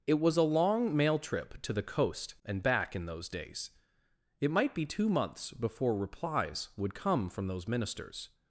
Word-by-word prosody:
It 150 - +6
was 165 +1 +4
a 170 - +7
long 175 +7 +4
mail 150 +1 +5
trip 155 - -5
to - - -3
the - - -1
Coast - - -1
and 100 -2 -4
back 125 -3 +3
in 90 -3 -4
those 85 +1 -7
days. - - -7 0.7
It 145 - +2
might 265 - +3
be 160 -3 -2
two 210 +8 +1
months 200 - 0
before 115 +1 0
replies 100 -1 -2
would 100 0 -3
come 175 - +1
from 95 +2 -5
those 90 -2 -5
ministers. 115 -2 -4
135 Hz, 185 wpm, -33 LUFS, 100-165 Hz, 0.7 s, a